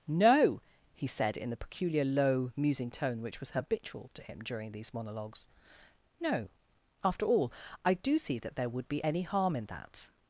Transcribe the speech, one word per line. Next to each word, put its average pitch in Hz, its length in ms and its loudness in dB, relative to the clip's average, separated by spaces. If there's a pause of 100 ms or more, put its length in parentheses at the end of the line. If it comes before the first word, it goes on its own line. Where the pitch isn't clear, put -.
"No," 202 540 6 (340)
he - 100 -4
said 110 320 0
in 120 140 -4
the 120 60 -4
peculiar 156 460 -2
low, 135 520 2
musing 139 340 2
tone 120 320 -4
which 113 180 -8
was - 120 -4
habitual - 640 -4
to - 80 -12
him - 160 -12
during 110 320 -6
these 107 220 -6
monologues, 107 540 -8 (720)
"no; 190 280 -2 (560)
after 190 220 2
all, 196 260 4 (340)
I 185 80 6
do 277 240 0
see 143 240 0
that - 180 -8
there 123 120 -2
would 123 200 -4
be 147 160 -2
any 160 200 0
harm 185 340 0
in 110 100 -4
that. - 440 -12 (200)